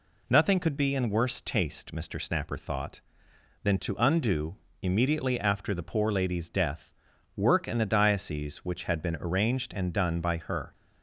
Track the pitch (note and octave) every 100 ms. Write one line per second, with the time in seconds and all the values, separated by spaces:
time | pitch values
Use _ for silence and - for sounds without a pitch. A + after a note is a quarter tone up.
0 | _ _ _ C3 D#3+ F#3 E3 C#3 C#3 C3+
1 | A#2+ G#2 B2 - - A2+ D#2+ - - E2
2 | - E2 - D#2 D2 C#2 - C2+ C#2+ -
3 | _ _ _ - _ _ G#2 G2 - F#2
4 | B2+ E3 B2+ D#2+ D#2 G2+ _ _ F#2 F#2+
5 | C3+ D3+ B2+ B2+ G2+ G2 - F2 E2 A2
6 | G#2+ G2+ F#2 F2+ E2 G2 D#2 C#2+ - _
7 | _ _ _ - G#2+ F3 - A2+ G#2+ G#2+
8 | G#2 G2+ - D2+ D2 - F2+ F2 - E2
9 | E2 E2 E2+ F#2 A2 B2+ - G2+ F#2 E2+
10 | F2 E2+ E2+ E2+ - E2+ - _ _ _